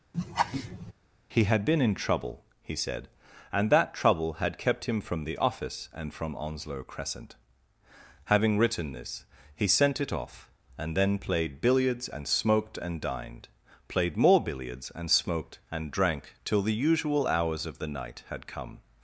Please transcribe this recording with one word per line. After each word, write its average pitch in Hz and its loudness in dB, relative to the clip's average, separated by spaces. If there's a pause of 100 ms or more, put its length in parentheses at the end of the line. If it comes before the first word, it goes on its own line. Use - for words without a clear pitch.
(1300)
He 110 6
had 104 4
been 156 4
in 107 4
trouble, 64 -2 (180)
he 80 -6
said, 60 -6 (460)
and 104 2
that 160 4
trouble 80 2
had 87 -2
kept - 0
him 113 -2
from 80 -4
the 76 -4
office - -2
and 78 -8
from 78 -6
Onslow 71 -6
Crescent. - -10 (880)
Having 107 4
written 92 2
this, 60 -10 (320)
he 104 0
sent - 2
it - -2
off, - -6 (280)
and 80 -2
then 98 4
played 82 -2
billiards 127 2
and 73 -8
smoked - 0
and 85 -4
dined, 58 -6 (380)
played 87 0
more 160 6
billiards 64 -6
and 85 -6
smoked - -2 (100)
and 80 -4
drank 85 0 (100)
till 101 2
the 107 0
usual 147 0
hours 82 0
of 78 -8
the 80 -4
night 64 -8
had 69 -8
come. 58 -10 (240)